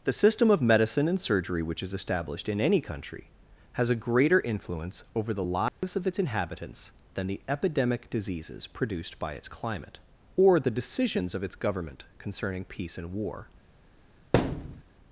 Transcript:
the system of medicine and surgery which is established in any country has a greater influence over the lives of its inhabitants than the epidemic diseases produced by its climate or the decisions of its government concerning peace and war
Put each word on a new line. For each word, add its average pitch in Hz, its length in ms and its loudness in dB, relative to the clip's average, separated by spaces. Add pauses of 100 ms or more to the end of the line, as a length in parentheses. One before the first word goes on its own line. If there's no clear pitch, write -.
the 131 100 2
system 220 360 6
of 185 140 6
medicine 113 440 4
and 180 140 0
surgery 90 400 0
which 82 220 -4
is 92 100 -6
established 85 560 -4
in 104 100 0
any 160 220 4
country - 480 -10 (440)
has 123 180 0
a 117 100 0
greater 139 400 4
influence 92 640 -4 (100)
over 113 180 -2
the 98 120 -2
lives 92 520 -2
of 185 140 -2
its 185 100 -2
inhabitants 110 760 -4 (220)
than 95 120 -2
the 98 220 -4
epidemic 135 600 0
diseases 90 560 -6
produced 101 540 -4
by 78 140 -4
its - 160 -12
climate - 520 -8 (360)
or 185 240 6
the 131 100 2
decisions 110 640 -2
of 95 100 -4
its 95 120 -6
government 90 500 -4 (140)
concerning 95 440 -6
peace - 360 -8
and 85 120 -8
war 101 380 -6 (1600)